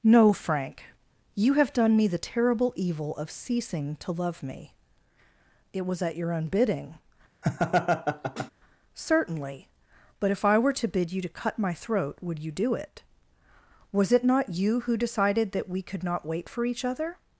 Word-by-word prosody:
"No, 220 Hz, -2 st, +9 dB
Frank. 150 Hz, -8 st, -3 dB, 0.5 s
You 230 Hz, +7 st, +4 dB
have 290 Hz, -3 st, +4 dB
done 225 Hz, -2 st, +5 dB
me 220 Hz, -1 st, +5 dB
the 175 Hz, -4 st, -1 dB
terrible 240 Hz, +5 st, +1 dB
evil 155 Hz, -5 st, -3 dB
of 150 Hz, +1 st, -6 dB
ceasing 175 Hz, -, -4 dB
to 180 Hz, -, -6 dB
love 175 Hz, -1 st, -4 dB
me." 135 Hz, -1 st, -11 dB, 1.0 s
"It 190 Hz, -1 st, -4 dB
was 185 Hz, -1 st, -3 dB
at 165 Hz, -3 st, -2 dB
your 170 Hz, 0 st, -3 dB
own 160 Hz, -1 st, -2 dB
bidding." 210 Hz, +10 st, 0 dB, 2.0 s
"Certainly! 155 Hz, -, -1 dB, 0.5 s
but 200 Hz, -1 st, +1 dB
if 200 Hz, +1 st, -1 dB
I 210 Hz, +1 st, +7 dB
were 275 Hz, +5 st, +4 dB
to 255 Hz, -4 st, -1 dB
bid 180 Hz, -5 st, -1 dB
you 190 Hz, 0 st, -3 dB
to 175 Hz, -2 st, -9 dB
cut 225 Hz, 0 st, -2 dB
my 185 Hz, -4 st, 0 dB
throat, 185 Hz, -5 st, -3 dB
would 170 Hz, -3 st, -5 dB
you 160 Hz, +1 st, -7 dB
do 225 Hz, +10 st, 0 dB
it?" 300 Hz, -, -8 dB, 0.9 s
"Was 200 Hz, +3 st, +3 dB
it 245 Hz, 0 st, +6 dB
not 255 Hz, -8 st, +3 dB
you 210 Hz, +6 st, +2 dB
who 235 Hz, -, +2 dB
decided 225 Hz, -2 st, +1 dB
that 195 Hz, -, -3 dB
we 185 Hz, +1 st, -4 dB
could 190 Hz, 0 st, -8 dB
not 175 Hz, -3 st, -2 dB
wait 160 Hz, +2 st, -5 dB
for 235 Hz, -, -4 dB
each 245 Hz, +1 st, -2 dB
other?" 315 Hz, +8 st, -3 dB
200 Hz, 175 wpm, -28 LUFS, 170-235 Hz, 2.0 s, No